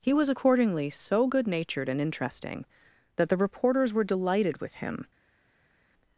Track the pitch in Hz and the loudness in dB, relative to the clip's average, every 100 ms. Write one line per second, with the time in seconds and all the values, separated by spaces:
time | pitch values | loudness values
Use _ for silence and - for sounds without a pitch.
0 | - 285 277 254 262 254 226 165 143 - | 2 2 2 2 4 4 2 0 -4 -6
1 | - 202 262 269 220 165 165 - 131 135 | -2 0 2 2 0 -2 -4 -4 -2 -2
2 | 151 - 127 - - - - _ _ _ | -2 -2 -6 -6 -10 -10 -14 _ _ _
3 | _ - 170 185 196 - 247 262 262 214 | _ -2 0 2 0 2 2 4 2 0
4 | 202 190 185 196 190 - - - - - | 0 0 2 2 0 -2 -10 -8 -8 -8
5 | - _ _ _ _ _ _ _ _ _ | -12 _ _ _ _ _ _ _ _ _
6 | _ | _